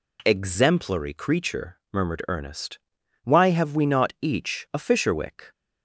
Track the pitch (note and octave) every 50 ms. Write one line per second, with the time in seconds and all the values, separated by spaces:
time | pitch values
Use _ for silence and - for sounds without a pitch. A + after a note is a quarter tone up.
0 | _ _ _ _ - A2 G#2+ F#2+ F#2+ F#2+ E2+ F#2 B2+ D3+ F3+ E3+ - - F#2+ E2
1 | D2 C#2+ C#2+ - - - D#3 F3 F3 - - C2+ - E2 - _ _ _ - G2
2 | F#2+ E2+ E2 D#2+ - - F#2 D#2+ C#2+ C#2 - - - - - - _ _ _ _
3 | _ _ _ _ _ A#2 C#3 E3+ F#3 F#3+ F3 E3 E3 D3 C#3+ D#3 D3 C#3+ C#3 C3
4 | B2 - - _ - C#3 B2+ D#2 - - - - - _ - D3 - - B3 A3+
5 | - A2 F2 D#2 C#2 - _ - - - _ _ _ _ _ _